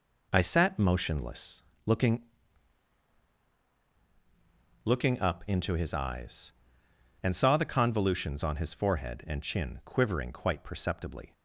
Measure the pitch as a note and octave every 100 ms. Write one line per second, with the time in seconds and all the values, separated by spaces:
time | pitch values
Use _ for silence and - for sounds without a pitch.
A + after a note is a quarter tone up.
0 | _ _ _ F#2+ F2+ - F#2+ - G2 F2+
1 | - D#2 A#1+ - - - _ _ - A2+
2 | A#2+ A2 - _ _ _ _ _ _ _
3 | _ _ _ _ _ _ _ _ _ _
4 | _ _ _ _ _ _ _ _ G#2 B2+
5 | C3+ B2 F#2 E2+ - F#2+ F#2 E2 D#2+ D2+
6 | C2+ B1 A#1+ - - _ _ _ _ _
7 | _ _ F#2+ F#2 C3 D#3 D#3+ - A#2+ A2
8 | F#2+ F2+ - C#2+ D#2+ D2 D#2+ - G2+ E2+
9 | B1 A#1+ D#2 D2 - G2 C2 - - -
10 | A#2+ E2 B1 - F#2 D2+ - - - E2
11 | D2+ C2 - _